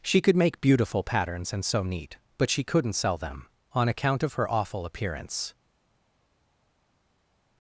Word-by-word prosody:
"She 190 - +5
could 190 0 +5
make 170 -2 +3
beautiful 135 -6 +4
patterns 90 0 -2
and 100 -2 -4
so 105 +1 +1
neat, 90 -6 -7 0.2
but - - +3
she 140 - +2
couldn't 130 - +1
sell 85 - +1
them, 70 -2 -10 0.3
on 120 -2 +2
account 135 +3 0
of 155 - 0
her 120 - -1
awful 105 -4 -2
appearance. 85 - -5
115 Hz, 150 wpm, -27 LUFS, 90-135 Hz, 0.3 s, She